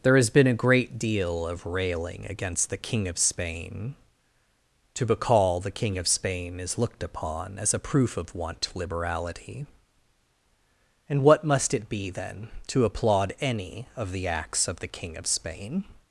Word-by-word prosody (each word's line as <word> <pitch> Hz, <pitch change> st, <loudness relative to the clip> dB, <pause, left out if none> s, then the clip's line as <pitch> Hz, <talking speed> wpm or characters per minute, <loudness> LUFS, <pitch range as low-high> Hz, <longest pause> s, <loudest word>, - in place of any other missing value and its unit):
There 130 Hz, 0 st, +7 dB
has 125 Hz, -5 st, +6 dB
been 140 Hz, 0 st, +8 dB
a 125 Hz, -, +4 dB
great 125 Hz, +1 st, +3 dB
deal 95 Hz, -7 st, -1 dB
of 85 Hz, +2 st, -7 dB
railing 90 Hz, +2 st, -4 dB
against 95 Hz, -4 st, -1 dB
the 95 Hz, -, -5 dB
King 105 Hz, 0 st, -3 dB
of 85 Hz, 0 st, -6 dB
Spain; 90 Hz, -, 0 dB, 1.0 s
to -, -, -1 dB
becall 90 Hz, -2 st, +4 dB
the 100 Hz, -, -6 dB
King 100 Hz, -1 st, -3 dB
of 90 Hz, -1 st, -4 dB
Spain 90 Hz, -2 st, +1 dB
is 90 Hz, 0 st, -4 dB
looked 115 Hz, -2 st, -3 dB
upon 90 Hz, +5 st, -7 dB
as 105 Hz, -1 st, +4 dB
a -, -, -1 dB
proof 130 Hz, -6 st, +1 dB
of 85 Hz, 0 st, -7 dB
want 85 Hz, -3 st, -5 dB
"liberality," 85 Hz, -, -6 dB, 1.4 s
and 140 Hz, -2 st, 0 dB
what 155 Hz, +2 st, +9 dB
must 140 Hz, -5 st, +2 dB
it 110 Hz, -, -2 dB
be, 100 Hz, -4 st, -5 dB
then, 100 Hz, +4 st, -10 dB, 0.2 s
to 130 Hz, -, +2 dB
applaud 100 Hz, -3 st, +2 dB
any 115 Hz, -4 st, -4 dB
of 110 Hz, -7 st, -6 dB
the 95 Hz, -1 st, -4 dB
acts 85 Hz, -2 st, +1 dB
of -, -, -6 dB
the -, -, -7 dB
King -, -, -11 dB
of -, -, -8 dB
Spain! 155 Hz, -, -2 dB
100 Hz, 170 wpm, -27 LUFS, 90-120 Hz, 1.4 s, what